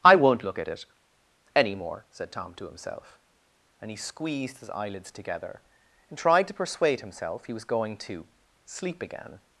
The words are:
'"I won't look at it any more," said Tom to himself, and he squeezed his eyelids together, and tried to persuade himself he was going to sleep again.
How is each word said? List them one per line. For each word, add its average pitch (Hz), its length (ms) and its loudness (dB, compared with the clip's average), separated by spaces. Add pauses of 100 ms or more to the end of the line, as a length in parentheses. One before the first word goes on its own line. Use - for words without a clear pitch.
'"I 185 120 12
won't 135 280 6
look 95 140 -6
at 80 100 -6
it 82 180 -8 (680)
any 110 200 4
more," 90 360 -10
said - 200 -10
Tom 90 240 -10
to 101 100 -12
himself, - 540 -12 (640)
and 110 100 -12
he 104 60 -12
squeezed 139 600 -8
his 110 100 -16
eyelids 98 420 -8
together, 90 500 -10 (480)
and 151 80 -14
tried 175 300 4
to 202 60 -14
persuade 165 480 0
himself 92 440 -8
he 113 80 -10
was 110 120 -10
going 110 320 -2
to 92 280 -12 (400)
sleep - 380 -8
again. - 380 -14 (180)